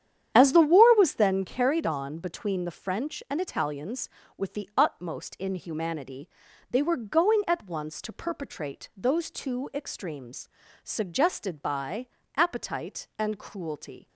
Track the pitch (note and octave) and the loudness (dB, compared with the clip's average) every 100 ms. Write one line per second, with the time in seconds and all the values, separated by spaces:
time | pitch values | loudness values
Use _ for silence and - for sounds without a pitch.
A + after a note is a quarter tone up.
0 | _ _ _ A3 C4+ D#4 D4+ F4+ A#4+ A4+ | _ _ _ 6 8 6 8 8 10 8
1 | E4+ - G3 F#3+ F#3+ - B3+ D#4+ F#3+ C#3+ | 4 4 2 2 -2 0 0 2 -2 -2
2 | C#3 D#3+ E3 - G#3 F#3 F3 - - F#3+ | -4 -6 -8 -6 -4 -2 -4 -6 -6 -4
3 | D4 - - D4+ F#4 - D3+ C#3+ D#3 C4 | -4 -8 -6 -4 -4 -2 -2 -4 -6 -8
4 | - _ _ - F#3+ G#3 - - - _ | -10 _ _ -8 -6 -4 -4 2 2 _
5 | F3+ C#3+ - - F#3+ F#3 F3 D#3 E3 D#3+ | -8 -6 -8 -8 -4 -4 -4 -4 -4 -4
6 | C3+ C3+ F3+ _ _ _ _ B3+ D4 D#4 | -8 -12 -14 _ _ _ _ 0 2 -2
7 | G#3+ D#4+ F#4 A4 G4+ E4+ G3 D#3+ D3+ - | 0 2 4 4 2 -2 -2 -6 -4 -8
8 | - - - - B3 - D3 - - - | -12 -8 -8 -6 -8 -6 -8 -8 -16 -2
9 | A#3 D#4+ - - C4+ B3 C#4 D4+ - - | 0 0 -2 -8 -4 -4 -4 -6 -8 -8
10 | F#3 D3 B2 - - _ _ - - - | -8 -8 -10 -14 -16 _ _ -20 -10 -6
11 | F#3+ E3+ E4+ - G3+ D3+ D#3+ C#3 C#3 G3 | -4 2 0 0 -8 -4 -4 -4 -4 -6
12 | B3+ _ _ - D4 - - C3+ E3 - | -8 _ _ -2 0 -2 -6 -6 -6 -10
13 | - - G#3+ G#3 - G3+ E3 D3+ - B2+ | -14 -6 -4 -4 -10 -8 -6 -6 -10 -16
14 | - | -20